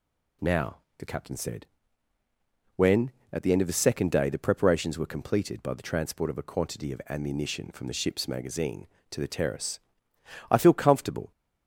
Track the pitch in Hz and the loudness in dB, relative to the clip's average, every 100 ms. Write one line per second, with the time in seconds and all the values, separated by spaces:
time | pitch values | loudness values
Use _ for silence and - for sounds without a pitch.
0 | _ _ _ _ 80 87 60 - _ _ | _ _ _ _ 0 2 0 -10 _ _
1 | - 73 - 65 - 55 - _ _ _ | -10 -10 -8 -8 -8 -8 -14 _ _ _
2 | _ _ _ _ _ _ _ - 92 104 | _ _ _ _ _ _ _ 4 6 6
3 | 127 _ _ - 92 90 87 85 - - | 2 _ _ -2 2 2 2 2 2 2
4 | 92 76 69 69 - 101 95 82 85 78 | 2 4 2 0 0 4 4 4 0 -4
5 | 73 73 - 101 - - 69 65 - 82 | -6 -6 -2 -2 -2 -8 -6 -8 -4 -4
6 | 78 - 80 73 - - 82 - 73 65 | -4 -4 -4 -4 -6 -4 -4 -4 -8 -8
7 | - 73 71 71 73 - - - 64 - | -6 -4 -2 -2 -4 -6 -10 -10 -8 -4
8 | - - - 64 65 82 76 50 - _ | -4 -4 -6 -6 -6 -4 -4 -6 -16 _
9 | _ - 71 - 78 52 - - _ _ | _ -8 -6 -2 -4 -4 -10 -10 _ _
10 | _ _ - - - 117 175 - 147 139 | _ _ -20 -20 2 6 8 8 4 4
11 | - - - _ _ _ | 2 -6 -12 _ _ _